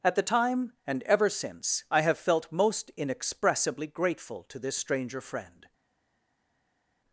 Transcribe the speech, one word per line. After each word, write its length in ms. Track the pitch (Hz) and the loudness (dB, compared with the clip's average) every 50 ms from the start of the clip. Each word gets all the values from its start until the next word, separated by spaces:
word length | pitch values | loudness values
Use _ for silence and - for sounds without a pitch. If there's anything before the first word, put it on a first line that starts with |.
| - | 2
At 120 | 185 175 | 2 2
the 80 | 202 185 | 2 0
time 500 | - 214 233 240 247 254 254 254 226 _ _ _ | 2 2 2 2 2 0 -2 -4 -4 _ _ _
and 160 | - 135 131 - | -4 -4 -2 4
ever 260 | - 208 202 214 196 | 2 4 4 4 2
since 540 | - - - 110 85 82 - - - - - _ | 2 -2 -6 -8 -8 -8 -4 -4 -4 -4 -4 _
I 100 | - 156 | 2 4
have 160 | 156 165 151 | 4 4 2
felt 340 | - - - 165 160 - - | 2 2 2 2 2 0 -4
most 380 | 156 170 202 220 202 - - - _ | 0 2 2 2 2 -2 -8 -10 _
inexpressibly 880 | - 151 135 123 - - - - _ - 190 147 - - 165 127 135 151 | -6 -4 -4 -4 -4 -6 -8 -4 _ 2 2 2 2 0 -2 -2 -4 -8
grateful 580 | 156 _ - 175 185 160 - - - 117 90 87 | -8 _ -2 0 0 0 -2 -8 -12 -12 -12 -12
to 120 | _ - | _ -12
this 180 | 127 107 135 131 | -6 -6 -4 -4
stranger 460 | - - - 143 135 131 117 131 131 | -4 -2 -2 -2 -2 -2 -4 -6 -10
friend. 460 | - - - 120 98 87 82 87 - _ _ _ _ _ _ _ _ _ _ _ _ _ _ _ _ _ _ _ _ _ _ _ _ _ _ _ _ _ | -10 -8 -8 -8 -8 -10 -20 -20 -20 _ _ _ _ _ _ _ _ _ _ _ _ _ _ _ _ _ _ _ _ _ _ _ _ _ _ _ _ _